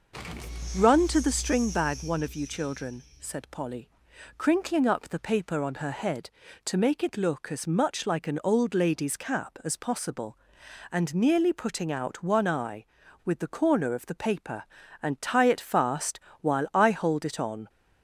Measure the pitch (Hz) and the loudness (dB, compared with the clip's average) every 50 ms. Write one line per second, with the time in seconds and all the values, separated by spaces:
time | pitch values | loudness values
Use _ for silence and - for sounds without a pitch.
0 | _ _ - - - - - - - - - - - - - 185 202 226 269 311 | _ _ -16 -14 -12 -12 -12 -12 -10 -10 -10 -8 -8 -6 2 6 8 8 8 8
1 | 349 339 - 311 254 285 - - - - - 247 240 220 175 180 160 147 147 143 | 6 4 2 2 2 2 0 0 0 0 0 2 2 0 0 0 0 0 -2 -4
2 | 160 156 165 160 151 147 - 151 143 139 - - 156 143 139 - 139 127 123 123 | -4 -4 -2 -2 -2 -4 -4 -6 -8 -6 -4 -6 -4 -6 -4 -6 -8 -10 -10 -12
3 | 120 - - - - - - 147 - _ - - 139 123 123 120 113 _ _ _ | -16 -20 -20 -16 -14 -10 -10 -10 -12 _ -10 -8 -8 -8 -8 -10 -12 _ _ _
4 | _ _ - - - - - - - 294 330 381 381 - 339 320 262 233 202 - | _ _ -20 -20 -20 -20 -12 0 2 4 4 4 2 0 0 2 4 2 2 0
5 | - - - 170 - - 226 214 180 - 170 151 143 139 131 - 160 143 135 - | -2 -6 -8 -8 -2 0 0 0 0 -2 -2 -2 -2 -2 -4 -4 -6 -6 -6 -4
6 | - 202 147 120 - - _ _ - - - - _ - - 185 214 262 294 - | -4 -4 -4 -4 -8 -14 _ _ -20 -20 -20 -10 _ -2 2 4 4 4 2 2
7 | - 269 - 214 190 175 143 - - - 151 131 - 165 160 202 285 302 - - | -2 -4 -2 0 0 0 0 -2 -6 -10 -8 -6 -2 0 2 2 2 2 0 -4
8 | - 214 170 156 - 165 143 151 - 190 214 233 240 214 - 185 175 170 156 - | -2 -2 -2 -2 -2 -4 -4 -2 0 2 2 4 2 2 2 2 2 2 2 0
9 | 147 143 - - - - 269 190 - - _ - - 160 - _ - - 240 - | -2 -4 -4 -6 -6 -4 -4 -4 -4 -8 _ -10 -8 -8 -8 _ -4 -4 -4 -4
10 | - - - - 117 107 - _ _ _ _ _ - - - - - - - 175 | -4 -8 -6 -6 -8 -8 -10 _ _ _ _ _ -20 -20 -20 -18 -14 -6 -2 -2
11 | 175 147 143 185 220 285 339 339 330 359 - - - 220 - - 185 160 147 131 | -2 0 0 2 4 4 4 4 4 2 0 0 -6 -6 -4 -4 -4 -4 -2 -4
12 | 127 - - - - 175 208 220 214 185 160 139 120 113 104 107 - _ _ _ | -4 -6 -8 -6 -2 2 2 2 4 2 0 0 -2 -4 -8 -10 -14 _ _ _
13 | _ - - _ _ 185 170 _ 170 - - - 311 330 302 220 147 123 120 123 | _ -20 -20 _ _ -4 -2 _ -4 -8 -2 0 4 4 4 4 2 0 -2 -2
14 | - - 170 _ - 220 208 - _ - 123 104 - _ - - - - - - | -4 -8 -10 _ -2 -2 -2 -2 _ -10 -10 -10 -10 _ -20 -20 -20 -20 -14 -4
15 | - 151 139 _ - - - 254 254 247 - - - - - 175 131 123 135 151 | -4 -4 -2 _ -4 0 4 6 6 6 4 2 -2 0 2 2 2 2 0 -2
16 | - - - - _ - - _ - 151 139 135 143 - - 180 208 226 202 - | -4 -6 -8 -10 _ -20 -20 _ 0 0 2 2 0 2 4 6 6 6 4 2
17 | - 165 156 151 - 151 - - 135 110 110 110 110 - _ _ _ _ _ _ | 0 0 0 0 -2 -4 -4 -4 -4 -4 -4 -8 -12 -14 _ _ _ _ _ _